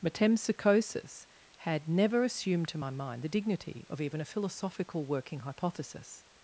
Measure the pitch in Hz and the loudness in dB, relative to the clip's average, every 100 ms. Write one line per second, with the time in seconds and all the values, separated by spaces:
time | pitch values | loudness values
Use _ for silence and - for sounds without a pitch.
0 | 165 - 214 226 - 208 208 208 220 - | -2 4 4 4 2 4 6 6 4 -6
1 | - - - - - - - 156 156 175 | -10 -18 -20 -20 -20 -8 -2 -2 2 4
2 | 208 240 247 - 190 175 160 156 135 135 | 4 4 2 0 0 2 0 -4 -6 -4
3 | 135 120 156 208 208 185 - - - 135 | -6 -6 -2 0 0 -2 -4 -12 -10 -4
4 | 147 156 151 220 196 - 190 - 180 170 | -4 -4 -4 -4 -4 -4 -6 -4 -4 -2
5 | 139 139 - 147 127 135 175 - 143 - | 0 -2 -2 -8 -8 -2 -2 -2 -10 -12
6 | - - - - | -14 -18 -20 -20